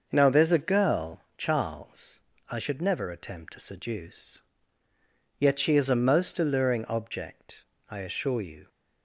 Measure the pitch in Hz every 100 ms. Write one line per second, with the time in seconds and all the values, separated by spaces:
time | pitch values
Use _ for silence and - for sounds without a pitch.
0 | _ 143 139 139 160 170 143 196 190 98
1 | 80 85 _ - - 151 87 76 - -
2 | - - _ _ - 117 - 135 185 156
3 | 95 85 - 87 82 - - 90 - 107
4 | 85 - - - _ _ _ _ _ _
5 | _ _ _ _ 143 135 - 147 131 120
6 | 123 151 - - 156 135 131 120 110 113
7 | 110 107 80 - - - _ _ _ 101
8 | 92 - 139 123 90 78 78 _ _ _